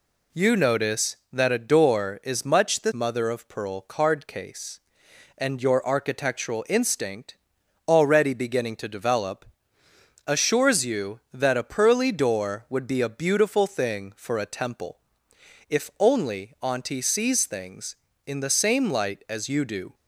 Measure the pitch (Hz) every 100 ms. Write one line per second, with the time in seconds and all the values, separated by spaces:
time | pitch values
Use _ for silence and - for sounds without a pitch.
0 | _ _ _ 156 202 233 135 113 107 110
1 | - - _ 127 127 120 113 156 151 110
2 | 98 101 131 120 135 165 208 - 220 120
3 | 117 117 113 117 - - 101 95 - -
4 | 156 151 - 101 95 - - - _ _
5 | _ - - _ 135 135 131 127 123 139
6 | - 127 135 - - 113 - 208 247 -
7 | 101 98 - _ _ _ _ _ - 165
8 | 143 151 143 120 123 123 117 107 113 104
9 | 113 123 95 101 - _ _ _ _ _
10 | _ _ - 147 - 233 269 196 123 107
11 | 98 113 _ 131 135 123 - - 214 247
12 | 262 175 127 110 101 104 _ 131 127 131
13 | 117 110 170 202 208 208 196 - 123 104
14 | 98 - - 113 104 - 123 117 87 -
15 | _ _ _ _ - - _ 147 - _
16 | 208 277 139 101 104 _ 131 127 - 131
17 | - - 233 262 - 98 92 104 - -
18 | _ _ - 143 135 - 208 262 240 123
19 | 101 101 - 110 107 147 131 101 92 _